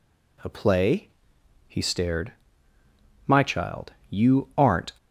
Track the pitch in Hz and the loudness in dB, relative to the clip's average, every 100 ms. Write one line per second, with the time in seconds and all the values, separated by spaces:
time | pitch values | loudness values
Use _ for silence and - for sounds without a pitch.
0 | _ _ _ _ - - 110 92 95 190 | _ _ _ _ -16 -2 0 2 2 -2
1 | - _ _ _ _ _ _ - - - | -6 _ _ _ _ _ _ -8 -6 -4
2 | 87 82 - _ _ _ _ _ _ _ | -4 -4 -8 _ _ _ _ _ _ _
3 | _ _ - 139 131 - - - - _ | _ _ 0 2 2 -6 -8 -10 -16 _
4 | _ 95 120 135 - - 135 87 - _ | _ 0 2 2 0 2 2 2 -4 _
5 | _ | _